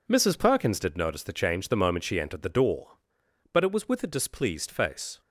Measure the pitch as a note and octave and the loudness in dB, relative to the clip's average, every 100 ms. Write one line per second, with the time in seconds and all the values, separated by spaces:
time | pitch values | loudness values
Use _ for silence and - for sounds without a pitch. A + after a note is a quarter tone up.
0 | - B3 G#3 E3+ A3+ C4 A#2 G2 F2+ D#2+ | 2 2 4 4 4 4 2 0 -2 -2
1 | D#2+ D2+ - - F2+ E2+ - A2 F2+ F2 | -4 -4 -10 -2 0 0 -2 2 2 2
2 | - F#2 D2+ E2+ F#2 A#2+ B2+ D2+ - _ | -2 -4 -4 -6 -2 2 2 0 -8 _
3 | _ _ _ _ _ E3+ F#3+ G#3 - B3+ | _ _ _ _ _ 0 2 -2 -2 -4
4 | G3 C#3 - - B2 D2+ - - F#2 - | -2 -4 -4 -2 -2 -2 -8 -2 -2 -2
5 | - - _ | -12 -14 _